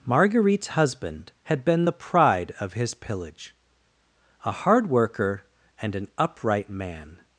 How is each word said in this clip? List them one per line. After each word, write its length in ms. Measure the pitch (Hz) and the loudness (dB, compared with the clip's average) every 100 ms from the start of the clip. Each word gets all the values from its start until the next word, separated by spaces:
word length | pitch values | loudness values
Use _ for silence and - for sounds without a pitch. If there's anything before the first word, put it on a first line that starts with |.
Marguerite's 600 | - 127 202 233 202 202 - | 2 4 4 4 4 2 0
husband 640 | 160 151 - 87 78 85 _ | 0 0 0 -10 -10 -16 _
had 220 | - 147 127 | -6 -2 2
been 200 | 170 | 2
the 80 | 175 | 2
pride 600 | 165 - 175 143 95 87 - | -2 0 4 4 4 -2 -8
of 140 | 101 | -8
his 200 | 107 120 | -4 -6
pillage, 640 | - - 98 82 - - _ _ _ _ _ _ _ _ _ 113 | -6 -8 -8 -8 -14 -20 _ _ _ _ _ _ _ _ _ -8
a 60 | |
hard 360 | 95 - 233 208 | -2 2 2 2
worker 560 | 123 113 - 98 98 _ _ _ - | 0 0 0 -4 -4 _ _ _ -8
and 140 | 110 98 | -6 -6
an 120 | 101 - | -8 -4
upright 500 | 160 - 117 104 98 | -4 -2 -2 -2 -4
man. 520 | 95 92 80 76 85 _ | -8 -10 -10 -18 -20 _